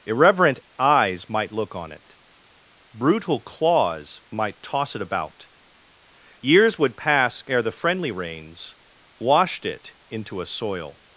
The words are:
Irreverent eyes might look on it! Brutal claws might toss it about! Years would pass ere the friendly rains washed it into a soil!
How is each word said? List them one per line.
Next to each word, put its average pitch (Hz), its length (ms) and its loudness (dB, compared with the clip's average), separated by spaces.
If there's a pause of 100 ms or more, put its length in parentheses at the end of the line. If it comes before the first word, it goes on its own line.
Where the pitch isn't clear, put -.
Irreverent 156 540 4 (200)
eyes 127 500 2
might 107 220 -2
look 107 240 -4
on 82 160 -10
it! - 240 -20 (800)
Brutal 147 460 0
claws 101 880 0
might 107 320 -4
toss 139 340 -4
it 107 60 -6
about! 87 460 -6 (960)
Years 196 360 4
would 131 200 0
pass 135 500 0
ere 127 140 0
the 113 100 -2
friendly 170 400 -2
rains 82 640 -10 (440)
washed 151 460 2
it - 300 -10 (140)
into 107 320 -10
a 82 40 -6
soil! 87 540 -8 (180)